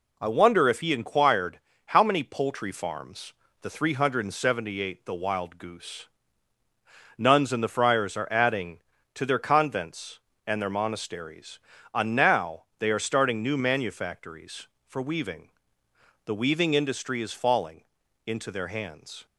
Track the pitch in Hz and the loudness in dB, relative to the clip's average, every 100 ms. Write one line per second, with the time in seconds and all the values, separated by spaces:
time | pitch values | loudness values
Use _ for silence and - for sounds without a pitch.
0 | _ _ 110 120 220 196 131 110 165 131 | _ _ -2 6 6 8 4 2 -2 -2
1 | - 143 143 107 87 - _ _ - 175 | 0 4 6 4 0 -8 _ _ 4 4
2 | 214 190 127 - 139 - 104 - 87 76 | 6 2 -4 -2 -4 -2 -8 -6 -6 -6
3 | 67 - - _ _ _ 104 - 160 135 | -12 -14 -16 _ _ _ -12 -2 -2 2
4 | 143 127 101 - 127 117 107 98 95 90 | 2 2 -4 0 0 0 -4 -4 -6 -6
5 | - 90 92 95 87 87 87 85 - - | -8 -4 -2 -2 -4 -12 -16 -14 -14 -16
6 | - _ _ _ _ _ _ _ _ - | -18 _ _ _ _ _ _ _ _ -20
7 | - - 117 143 135 120 113 - 120 117 | -20 0 6 6 4 0 -2 2 4 4
8 | 98 107 104 110 120 107 87 82 _ _ | 0 -4 -2 2 2 2 -6 -14 _ _
9 | _ - 131 123 - 147 151 104 82 - | _ -6 -2 -2 4 2 4 -2 -6 -12
10 | - - _ _ - 107 101 101 110 107 | -16 -18 _ _ -4 -2 -2 -2 -2 -4
11 | - 87 80 80 - - _ - - 117 | -8 -10 -12 -16 -20 -20 _ -20 -6 -2
12 | 110 120 170 143 87 80 _ _ 110 107 | 0 4 4 4 -2 -12 _ _ -2 0
13 | - 139 131 113 117 143 127 135 113 - | 0 2 2 0 -2 0 0 0 -4 -6
14 | 90 85 85 80 87 - - _ _ 135 | -10 -8 -14 -16 -16 -16 -16 _ _ -8
15 | 131 165 104 78 82 _ _ _ _ _ | -4 -4 -6 -10 -16 _ _ _ _ _
16 | _ _ - 104 127 156 170 147 143 - | _ _ -8 -2 0 2 2 2 0 -6
17 | - 123 107 - 123 120 80 80 _ _ | -6 -6 -6 -2 2 2 0 -12 _ _
18 | _ _ - 113 - 95 87 110 95 78 | _ _ -8 -6 -6 -6 -6 -6 -8 -12
19 | - - - | -18 -20 -20